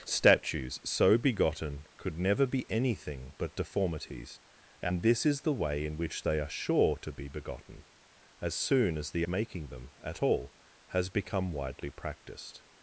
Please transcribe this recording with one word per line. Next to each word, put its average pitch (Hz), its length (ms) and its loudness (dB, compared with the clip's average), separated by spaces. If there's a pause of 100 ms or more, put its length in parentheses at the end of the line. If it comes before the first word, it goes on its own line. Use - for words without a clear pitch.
Statues - 760 4
so 104 340 6
begotten 82 680 0 (120)
could 82 200 -4
never 101 300 2
be 127 240 -4
anything 82 680 -2
but 82 180 -4
deformities, 82 840 -2 (420)
and 90 220 0
this 117 220 4
is 147 160 2
the 151 120 0
way 76 320 0
in 76 100 -4
which 82 280 -4
they 78 160 2
are 73 100 -4
sure 98 480 2
to - 140 -10
be 73 160 -10
begotten, 67 560 -10 (560)
as 85 160 -2
soon 107 420 2
as 76 140 -6
the 82 160 0
making 87 400 -4
them 64 240 -12 (100)
at - 220 -6
all 82 320 0 (320)
has 90 220 -2
become 92 420 -2
widely 71 400 -4
practised. - 720 -10 (200)